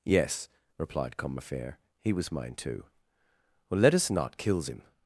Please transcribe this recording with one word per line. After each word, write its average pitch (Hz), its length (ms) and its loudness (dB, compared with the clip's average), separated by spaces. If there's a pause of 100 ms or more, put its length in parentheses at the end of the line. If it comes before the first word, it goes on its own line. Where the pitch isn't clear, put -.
"Yes," 87 460 2 (280)
replied 67 380 -4
Combeferre, 65 600 -6 (220)
"he 110 120 0
was 90 200 -2
mine 62 240 -8
too. 52 300 -8 (840)
Well, 95 120 2
let 143 140 8
us 180 160 0
not 80 260 0
kills 87 320 0
him." 67 160 -10 (240)